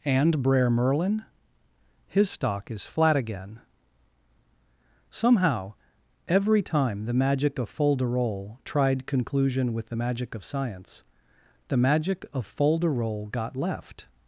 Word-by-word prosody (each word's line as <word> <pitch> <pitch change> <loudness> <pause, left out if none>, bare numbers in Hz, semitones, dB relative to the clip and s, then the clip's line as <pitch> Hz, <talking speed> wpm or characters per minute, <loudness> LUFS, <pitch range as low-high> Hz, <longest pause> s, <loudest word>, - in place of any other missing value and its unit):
And 145 +2 +3
Brer 130 -1 +4
Merlin? 145 - +1 0.8
His 200 0 +3
stock 100 - -3
is 105 -3 -4
flat 160 -1 +3
again. 110 -4 -5 1.5
Somehow, 180 - +2 0.5
every 205 +4 +4
time 130 - -1
the 120 - -3
magic 135 +2 +1
of 120 - -3
fol 145 -2 +2
de 130 -1 -1
rol 115 -3 -3
tried 135 -2 +1
conclusion 130 -1 0
with 115 0 -6
the 120 - -6
magic 120 +1 -3
of 105 - -8
science, 120 -10 -6 0.7
the - - 0
magic 155 +9 +2
of 130 -7 -4
fol 150 +3 +1
de 170 0 +1
rol 110 -6 -2
got 115 +1 -5
left. - - -5
130 Hz, 135 wpm, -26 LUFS, 115-150 Hz, 1.5 s, Brer